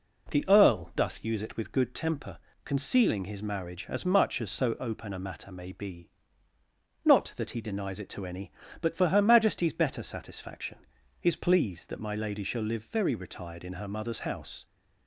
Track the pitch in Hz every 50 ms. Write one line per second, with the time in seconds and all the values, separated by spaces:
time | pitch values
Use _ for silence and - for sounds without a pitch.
0 | _ _ _ _ _ - - 139 - - 196 214 190 135 110 87 85 - - -
1 | 117 92 - - - 113 113 101 104 113 - - 107 - - 135 127 123 - -
2 | - 160 160 143 - 98 87 - _ _ _ _ _ - 143 139 - - - 254
3 | 240 170 117 101 92 98 107 98 104 104 101 98 90 87 90 90 - - 131 127
4 | - 180 190 196 135 - - - 117 - - - 135 120 113 - 131 117 110 -
5 | - 104 98 92 92 98 92 - - 101 92 90 90 92 92 - 101 98 90 87
6 | 85 _ _ _ _ _ _ _ _ _ _ _ _ _ _ _ _ _ _ _
7 | _ 311 277 185 - - - - 117 - - 117 107 110 101 101 98 98 98 95
8 | 98 - - - 95 90 87 92 101 - _ - - - - - - 165 - -
9 | 185 160 165 202 202 214 240 226 196 214 - - 180 160 - - 165 135 - -
10 | 107 - - 85 - - - - - - 95 - - - - - - _ _ _
11 | _ _ _ _ - 180 - - - 180 180 185 131 101 87 - - - - 104
12 | 104 107 104 107 107 107 104 107 98 - - 120 110 107 117 110 - _ - 220
13 | 202 160 120 90 92 - - - 90 85 82 87 - 90 92 85 104 98 104 107
14 | 107 117 113 - - - 98 80 73 - - - - _ _ _ _ _ _ _
15 | _